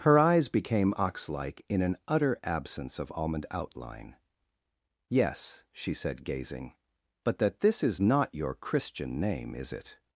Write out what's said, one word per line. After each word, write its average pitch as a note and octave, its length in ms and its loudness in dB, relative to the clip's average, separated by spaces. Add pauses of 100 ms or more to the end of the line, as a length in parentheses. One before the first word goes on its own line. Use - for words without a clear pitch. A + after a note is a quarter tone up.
Her D3 160 8
eyes D#3+ 300 6
became G2+ 500 2
ox - 320 -2
like C#2 400 -6
in F#2+ 140 2
an F2+ 120 0 (120)
utter D3+ 360 0
absence D2 540 -6
of C#2+ 180 -8
almond D#2+ 360 -2
outline. A1+ 640 -10 (920)
"Yes," - 520 0 (100)
she - 220 -6
said C2+ 300 -6
gazing, C2 500 -8 (500)
"but A2+ 140 -2
that G2+ 220 0
this G#3+ 240 2
is G#2 160 0
not B2 340 4
your D2 220 -4
christian - 640 -4
name, D2+ 340 -4
is B1+ 180 -10
it?" - 260 -12 (180)